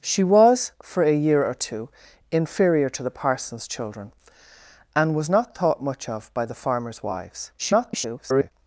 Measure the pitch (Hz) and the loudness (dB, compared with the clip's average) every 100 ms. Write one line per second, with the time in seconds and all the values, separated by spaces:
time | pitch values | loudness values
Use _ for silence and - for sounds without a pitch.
0 | - - 185 208 226 247 - _ - 180 | -4 0 4 8 8 6 -4 _ -6 0
1 | 151 151 151 147 117 127 - 110 117 _ | 2 2 2 2 0 -4 -8 -8 -12 _
2 | - _ _ 165 160 - 185 156 135 - | -20 _ _ -2 -2 2 2 4 0 -2
3 | 123 - 139 127 - 117 - - 110 104 | -8 -2 -2 -2 -6 -14 -12 -10 -8 -10
4 | 104 _ _ _ - - - - _ 151 | -16 _ _ _ -20 -20 -20 -20 _ 0
5 | 160 156 151 196 240 - 170 - 139 131 | 0 0 0 0 0 -2 0 0 -4 -6
6 | - 110 - - 117 117 139 123 117 113 | -8 -10 -8 -6 -6 -6 -4 -4 -6 -10
7 | 107 92 90 - - _ - 208 240 - | -8 -8 -10 -16 -18 _ 0 0 0 -8
8 | 117 120 - 135 139 _ | -8 -10 -2 0 0 _